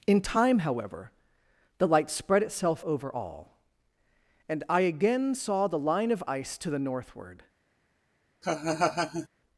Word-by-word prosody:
In 200 Hz, -1 st, +6 dB
time, 235 Hz, +4 st, +4 dB
however, 120 Hz, -, -5 dB, 0.7 s
the 185 Hz, -, +4 dB
light 155 Hz, -2 st, +4 dB
spread 195 Hz, +6 st, +2 dB
itself 185 Hz, -6 st, -2 dB
over 145 Hz, -4 st, -3 dB
all, 90 Hz, -12 st, -10 dB, 0.9 s
and 155 Hz, -1 st, -3 dB
I 175 Hz, -, +4 dB
again 230 Hz, -, +2 dB
saw 200 Hz, -6 st, 0 dB
the 170 Hz, -5 st, -2 dB
line 165 Hz, +11 st, +1 dB
of 215 Hz, -6 st, 0 dB
ice 135 Hz, 0 st, -5 dB
to 170 Hz, -, -5 dB
the 145 Hz, -, -2 dB
northward. 125 Hz, -9 st, -7 dB
165 Hz, 125 wpm, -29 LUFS, 140-205 Hz, 0.9 s, In